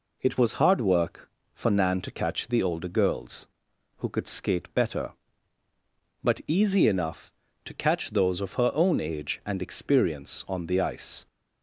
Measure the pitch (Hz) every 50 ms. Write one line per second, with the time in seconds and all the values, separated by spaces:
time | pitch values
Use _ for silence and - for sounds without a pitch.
0 | _ _ _ _ - 131 - - 123 113 - - 143 175 196 156 117 95 90 87
1 | 85 85 _ - - _ _ _ _ _ _ - - 113 104 101 95 92 95 92
2 | - - - - - 82 - - - - 120 117 95 92 85 82 82 87 92 110
3 | 104 92 76 62 60 55 - - - _ _ _ _ _ _ _ _ _ _ _
4 | - 110 - 110 - - - - - 113 92 87 - - _ 123 120 - - 80
5 | 65 57 - _ _ _ _ _ _ _ _ _ _ _ _ _ _ _ _ _
6 | _ _ _ _ - 127 117 - - - 160 185 214 202 190 202 147 110 98 92
7 | 85 78 78 - - - _ _ _ _ _ _ _ - - - - 151 170 175
8 | - - 107 104 95 92 90 90 101 95 - - 123 120 - 151 175 190 165 113
9 | 78 80 80 76 73 - - - _ 104 101 90 92 - - - - - 143 135
10 | 104 85 76 71 69 - - - - - 95 92 85 80 90 95 90 76 62 -
11 | - - - - - _ _ _ _ _ _ _